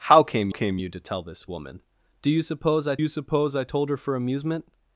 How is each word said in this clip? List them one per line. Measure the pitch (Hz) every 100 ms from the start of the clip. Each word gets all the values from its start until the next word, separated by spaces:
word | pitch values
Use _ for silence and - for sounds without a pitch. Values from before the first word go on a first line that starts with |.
How | - 156
came | 147 120 98
came | - 107 95
you | 92
to | 90
tell | - 95
this | 85 80 -
woman?' | 87 71 78 _ _ _ _
'Do | 143
you | 160
suppose | 156 151 160 156 147
I | 135
you | 156
suppose | 151 143 147 147
I | 139
told | 127 143 147
her | 139
for | -
amusement? | 131 123 139 156 160 - _ _